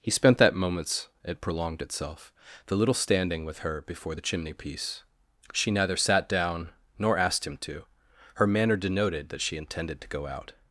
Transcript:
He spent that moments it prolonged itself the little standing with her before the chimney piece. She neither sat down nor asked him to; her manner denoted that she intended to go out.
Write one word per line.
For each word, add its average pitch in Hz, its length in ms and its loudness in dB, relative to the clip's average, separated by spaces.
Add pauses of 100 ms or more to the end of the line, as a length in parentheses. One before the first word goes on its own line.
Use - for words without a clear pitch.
He 110 100 -4
spent - 280 6
that 113 160 8
moments 90 540 -2 (140)
it 85 180 -8
prolonged 82 420 -4
itself - 500 -8 (340)
the 98 100 -2
little 113 180 4
standing 90 500 0
with 78 160 -10
her 78 220 -6
before - 340 -8
the 78 80 -8
chimney 80 320 -6
piece. - 500 -10 (500)
She - 180 0
neither 95 260 2
sat 98 320 4
down 85 400 0 (300)
nor 107 180 2
asked 90 300 0
him 71 120 -10
to; 73 260 -12 (500)
her 107 120 4
manner 107 300 4
denoted 92 540 0
that 71 100 -8
she - 160 -4
intended 78 440 -6
to - 60 -16
go 73 200 -6
out. 67 260 -10 (180)